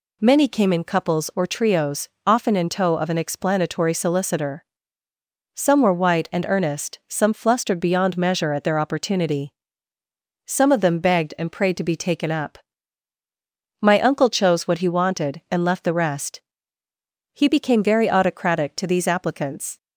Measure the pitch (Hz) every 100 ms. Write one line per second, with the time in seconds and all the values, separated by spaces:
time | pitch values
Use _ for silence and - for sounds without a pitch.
0 | _ _ 214 294 277 - 196 170 - 190
1 | - 160 156 - 180 - 220 175 147 143
2 | - _ - 226 - 196 170 - 180 165
3 | 160 165 160 - 185 190 170 - 165 165
4 | 180 180 190 160 143 143 _ _ _ _
5 | _ _ _ _ _ - - 285 226 175
6 | 180 165 160 180 170 196 165 147 - -
7 | _ - 214 220 226 247 - 180 175 180
8 | 190 175 180 185 156 143 165 156 151 156
9 | - 190 165 143 143 _ _ _ _ _
10 | _ _ _ _ - - 269 262 185 170
11 | 180 180 156 - 165 - 196 175 165 165
12 | - 165 - 160 147 - _ _ _ _
13 | _ _ _ _ _ _ _ _ 208 208
14 | 254 277 254 - 190 170 - 170 180 175
15 | 185 190 147 147 _ 180 175 180 175 165
16 | 165 143 - - _ _ _ _ _ _
17 | _ _ _ _ 285 302 - 233 202 220
18 | 226 190 190 - 185 170 190 - 175 180
19 | 175 175 165 - 143 135 - - _